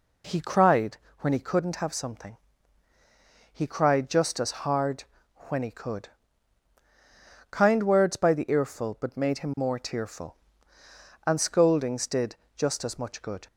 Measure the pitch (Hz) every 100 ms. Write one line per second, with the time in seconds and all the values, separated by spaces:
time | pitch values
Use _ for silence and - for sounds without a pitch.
0 | _ _ - 175 - - 190 135 110 -
1 | _ _ 147 135 - 180 175 165 160 -
2 | 127 113 101 113 _ _ _ _ _ _
3 | _ _ _ _ _ - 151 - 151 139
4 | 131 165 160 - 120 - 147 139 139 135
5 | - _ _ _ - 139 120 - 127 104
6 | - _ _ _ _ _ _ _ _ _
7 | _ _ - - _ - 202 226 196 196
8 | 190 - 170 151 - 147 139 - 113 104
9 | 123 - 139 139 147 139 131 123 - 120
10 | 107 - 82 _ _ _ _ _ - -
11 | - _ - 160 - - 165 160 127 123
12 | - 135 117 - _ - 147 - 120 -
13 | 120 - - 98 -